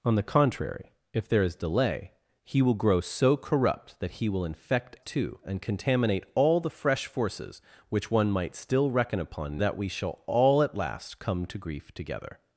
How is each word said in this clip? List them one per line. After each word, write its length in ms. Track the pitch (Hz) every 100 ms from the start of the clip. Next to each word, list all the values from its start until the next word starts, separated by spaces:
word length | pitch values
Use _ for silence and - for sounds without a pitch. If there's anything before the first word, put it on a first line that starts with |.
On 120 | 120
the 80 | 110
contrary, 680 | - 147 143 - 73 - - _ _
if 140 | 113 -
there 160 | 110
is 120 | 92
delay, 580 | - 85 95 123 69 92 _ _ _
he 200 | - 135
will 100 | 127
grow 280 | 107 110 90
so 360 | - - 131 143
corrupt 640 | - 147 117 - - -
that 180 | 92 -
he 120 | 113
will 160 | 95
infect 500 | 85 80 - 123 - -
too 380 | - 147 80 -
and 160 | - 95
contaminate 640 | - 101 - 127 117 98 -
all 260 | - 147 170
the 100 | 165
fresh 340 | - 147 135
forces 560 | - - 107 - 50 - _ - _
which 200 | 107 -
one 200 | 113 104
might 240 | 98 87
still 360 | - - 131 143
reckon 300 | 123 120 95
upon 380 | 78 - 73 73
that 200 | 101 -
we 120 | 98
shall 340 | - 92 -
all 380 | - 120 131 143
at 120 | 147
last 440 | 101 78 53 - -
come 260 | - 90
to 140 | 90 104
grief 320 | 87 73 -
together. 480 | - 76 58 - - _